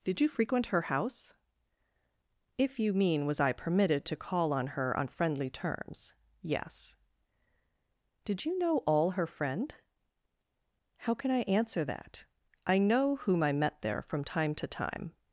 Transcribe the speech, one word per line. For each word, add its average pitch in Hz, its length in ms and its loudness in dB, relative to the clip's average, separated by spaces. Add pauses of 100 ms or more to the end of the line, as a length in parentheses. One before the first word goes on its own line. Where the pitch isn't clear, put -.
"Did 185 160 -2
you 294 80 6
frequent 247 400 2
her 175 160 2
house?" - 520 -4 (1200)
"If 262 220 0
you 214 140 2
mean, 175 320 4
was 147 140 0
I 139 120 4
permitted 165 540 2
to 156 100 -2
call 170 380 0
on 131 140 0
her 131 300 -2
on 135 100 -2
friendly 143 420 -2
terms, - 680 -8 (260)
yes." - 540 -6 (1300)
"Did 202 200 -4
you 349 120 -2
know 339 280 2
all 156 260 4
her 175 160 -2
friend?" 151 460 -4 (1300)
"How 226 160 -2
can 262 160 -4
I 254 100 2
answer 196 440 0
that? - 400 -10 (420)
I 190 100 4
know 254 400 4
whom 180 260 2
I 147 100 2
met 147 280 0
there - 200 -2
from 143 220 -4
time 156 320 -2
to - 120 -4
time." - 480 -6 (180)